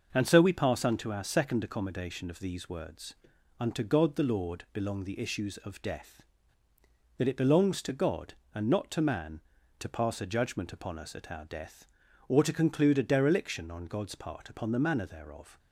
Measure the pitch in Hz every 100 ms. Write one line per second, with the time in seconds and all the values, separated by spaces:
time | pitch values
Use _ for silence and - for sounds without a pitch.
0 | _ 131 135 170 185 180 135 117 127 110
1 | 117 104 98 165 139 123 101 117 98 90
2 | 87 - 90 87 95 90 - 87 80 82
3 | - - _ _ _ _ 117 - 104 147
4 | 160 147 139 107 87 87 - 107 101 98
5 | 95 98 117 - 101 - 104 - 101 76
6 | - - _ _ _ _ _ _ _ _
7 | _ - 127 127 131 160 196 170 - 135
8 | 175 82 78 - _ 107 107 190 - -
9 | 151 101 78 80 _ _ _ _ - -
10 | 113 - 98 117 123 - 87 - 101 82
11 | 78 - - 80 78 80 78 - - _
12 | _ _ - 131 156 160 160 - 147 139
13 | 110 139 139 185 - - 82 85 87 104
14 | 101 - - 78 - - 113 120 156 143
15 | 87 82 76 73 - - _